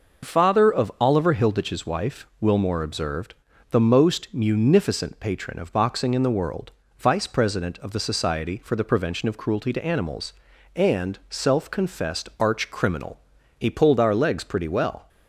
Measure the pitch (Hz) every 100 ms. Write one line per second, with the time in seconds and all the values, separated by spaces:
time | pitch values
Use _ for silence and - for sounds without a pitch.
0 | _ _ - 165 185 202 214 147 104 -
1 | 123 151 170 123 113 104 - 87 - 82
2 | 87 - - _ 107 104 95 82 78 80
3 | 76 76 101 - _ _ _ 120 113 123
4 | 165 - - 139 107 107 117 190 - -
5 | 87 - 104 92 - - 85 110 117 -
6 | 127 127 131 107 85 - - _ _ _
7 | 127 180 - - 110 98 87 - 104 104
8 | - 107 98 80 80 92 - 110 107 107
9 | 87 90 117 107 - 107 127 123 160 165
10 | 82 60 - - _ _ _ - 196 101
11 | 90 95 - - 139 139 - - 185 -
12 | 80 78 - - 110 110 - - 104 80
13 | - - _ _ _ _ 117 - 156 120
14 | 113 104 156 92 - 98 80 95 - -
15 | _ _